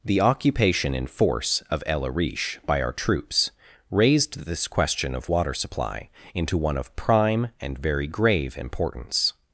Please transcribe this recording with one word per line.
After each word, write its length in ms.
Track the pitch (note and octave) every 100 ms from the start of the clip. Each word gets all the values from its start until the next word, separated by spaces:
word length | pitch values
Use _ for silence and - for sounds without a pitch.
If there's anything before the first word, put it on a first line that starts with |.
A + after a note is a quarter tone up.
The 160 | - G2
occupation 760 | G#2 C#3 D3 - G2+ F2 -
in 100 | C2
force 560 | B1+ - G2 A1+ - - -
of 140 | D#2
El 180 | - D2+
Arish 540 | C2+ D2 E2 - - -
by 160 | - C#2+
our 100 | B1
troops 600 | - - F2 - - - _ - - _
raised 540 | G2 A#2+ D3 C#3 -
this 220 | - E2+ -
question 460 | - D#2 - C#2
of 160 | B1+ -
water 260 | E2+ D2+
supply 560 | C2 - - A1+ A1+ - - -
into 240 | F2+ D#2 F2+
one 200 | D2+ C#2
of 180 | - -
prime 540 | - A2 G#2+ A2 A#2+ _
and 180 | C#2+ C2+
very 300 | D#2 C#2+ D2
grave 480 | - A2+ F#2 C2+ -
importance. 760 | B1+ - E2 A#1 - - - - _